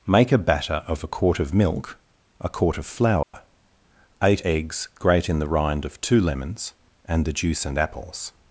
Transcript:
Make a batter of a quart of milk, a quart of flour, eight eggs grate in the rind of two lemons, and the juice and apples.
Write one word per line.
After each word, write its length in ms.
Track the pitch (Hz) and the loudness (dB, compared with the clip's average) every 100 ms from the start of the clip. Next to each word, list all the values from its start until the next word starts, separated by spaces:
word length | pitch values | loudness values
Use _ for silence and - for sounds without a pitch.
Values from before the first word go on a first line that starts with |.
| - | 4
Make 240 | 98 123 | 4 6
a 60 | 131 | 4
batter 460 | 87 76 - 76 - | 2 0 -2 -6 -4
of 160 | 78 | -6
a 40 | - | -6
quart 320 | - 92 85 | 0 0 2
of 140 | 71 | 0
milk, 460 | 95 92 - - - _ _ _ _ | 2 2 0 -8 -16 _ _ _ _
a 100 | 87 | -8
quart 280 | - 87 78 | 0 0 0
of 80 | |
flour, 560 | 78 - 117 98 - - _ _ _ _ _ _ _ _ | -10 0 2 2 -2 -8 _ _ _ _ _ _ _ _
eight 180 | 98 101 | 2 2
eggs 440 | 90 80 80 - - _ | 0 -2 -2 -10 -12 _
grate 300 | 92 87 80 | 4 4 2
in 100 | 78 | -2
the 80 | 76 | 0
rind 380 | 80 76 73 | 0 0 -2
of 160 | 69 - | -6 -8
two 200 | - 120 | 2 2
lemons, 520 | 87 67 71 110 - _ _ _ | 4 -2 -8 -10 -12 _ _ _
and 200 | - 82 | -4 -2
the 80 | 78 | 0
juice 320 | 73 85 78 | -2 -2 -2
and 140 | - 69 | -4 -2
apples. 540 | 78 - - - - _ _ | -2 -4 -14 -14 -14 _ _